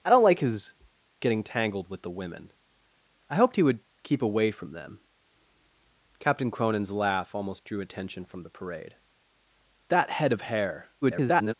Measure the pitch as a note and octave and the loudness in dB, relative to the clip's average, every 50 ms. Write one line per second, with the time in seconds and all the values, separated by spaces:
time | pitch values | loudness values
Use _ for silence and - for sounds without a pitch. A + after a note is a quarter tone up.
0 | _ F#3 A#3+ B3+ A3+ G3+ F3 - D#3 B2 A2 G#2 - - _ _ _ _ _ _ | _ 6 6 8 8 8 6 6 2 0 0 -2 -6 -12 _ _ _ _ _ _
1 | _ _ _ _ - B2 A2+ A2 G#2 - - A#2+ A2+ G#2+ G2 G2 F2+ F2+ F#2+ F2+ | _ _ _ _ 0 2 2 2 -2 -2 -2 -2 -2 0 -2 -4 -8 -8 -12 -10
2 | - F2+ F2 F#2+ F#2 F2 - - - - _ _ _ _ _ _ _ _ _ _ | -10 -10 -8 -8 -8 -8 -10 -12 -16 -20 _ _ _ _ _ _ _ _ _ _
3 | _ _ _ _ _ _ C#3+ F3+ A#3+ A#3+ - G#3 E3+ C#3 A#2+ A2 _ _ _ _ | _ _ _ _ _ _ 2 2 2 4 4 4 4 4 2 0 _ _ _ _
4 | - - C#3+ B2 B2 G#2+ G#2 A2 A2 A2 G2+ - - C#2+ D#2+ E2 D2 - G#2 G#2 | -2 -2 0 0 0 0 2 2 2 2 0 -4 -14 -12 -12 -14 -14 -14 -18 -20
5 | _ _ _ _ _ _ _ _ _ _ _ _ _ _ _ _ _ _ _ _ | _ _ _ _ _ _ _ _ _ _ _ _ _ _ _ _ _ _ _ _
6 | _ _ _ _ - D3 C#3 - C3+ A#2+ - - A#2 A2 G#2+ G#2 G#2 F#2+ G2+ G#2 | _ _ _ _ -2 -2 0 0 -2 -4 -2 -2 0 0 0 -2 -4 -4 -4 -2
7 | G#2 G2+ G2 F#2 F2+ _ - G#2 G2+ G2 F#2 - _ - G#2+ G2+ F#2+ F#2 - G#2 | -2 0 0 -2 -6 _ -8 -8 -8 -8 -10 -12 _ -10 -8 -8 -8 -10 -10 -10
8 | F#2+ F#2+ - F#2+ F2+ _ - F#2 E2+ D#2+ - - F#2+ F2+ E2+ D#2+ - - - _ | -10 -10 -10 -14 -14 _ -14 -16 -16 -16 -16 -14 -12 -10 -10 -12 -12 -16 -20 _
9 | _ _ _ _ _ _ _ _ _ _ _ _ _ _ _ _ _ _ F3 F3+ | _ _ _ _ _ _ _ _ _ _ _ _ _ _ _ _ _ _ 0 0
10 | D3 - - - D#3 C3+ A#2+ G2 - - A#2+ G#2+ G2+ F#2 D#2+ - - _ _ _ | 2 0 -2 0 0 0 0 0 -2 -4 -2 -2 -2 -2 -4 -8 -14 _ _ _
11 | C#3+ C3 A#2+ - C#3 A#2+ E3+ F3 G#3+ G#3+ - | 0 0 0 0 0 2 2 2 2 2 -2